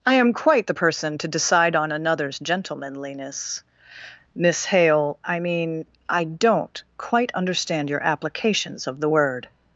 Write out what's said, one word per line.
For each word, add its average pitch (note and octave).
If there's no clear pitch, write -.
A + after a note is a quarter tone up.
"I B3+
am A#3+
quite C#4
the F3+
person D#3
to -
decide E3+
on D#3
another's D3+
gentlemanliness, C#3
Miss E3+
Hale. D3+
I F3
mean, E3
I F3
don't F3+
quite B3
understand E3+
your C#3+
applications -
of C3+
the D3+
word. C#3+